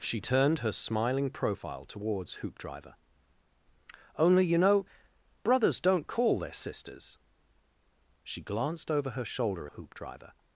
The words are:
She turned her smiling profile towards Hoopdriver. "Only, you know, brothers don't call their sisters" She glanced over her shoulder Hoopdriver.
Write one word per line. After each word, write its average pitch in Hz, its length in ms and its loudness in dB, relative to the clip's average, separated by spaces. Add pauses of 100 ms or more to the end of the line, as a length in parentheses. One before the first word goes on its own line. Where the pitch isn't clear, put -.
She - 160 -2
turned 135 440 2
her 113 100 0
smiling 123 580 0
profile 90 560 -2
towards 101 520 -4
Hoopdriver. 73 580 -10 (1200)
"Only, 180 300 6
you 165 100 4
know, 196 300 4 (560)
brothers 226 380 4
don't 185 260 2
call 208 320 2
their 80 140 -4
sisters" - 680 -10 (1040)
She - 180 -8
glanced 143 520 -2
over 139 180 0
her 113 140 -4
shoulder 95 520 -2
Hoopdriver. 64 580 -12 (220)